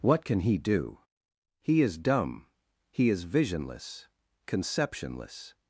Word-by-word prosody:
What 155 +8 +4
can 95 - 0
he 110 0 +3
do? 105 0 -1 0.6
He 155 0 +4
is 105 - +1
dumb, 120 - 0 0.4
he 125 -2 +3
is 95 -6 +1
visionless, 85 - -2 0.4
Conceptionless. 60 -1 -4
105 Hz, 115 wpm, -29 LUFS, 85-135 Hz, 0.6 s, What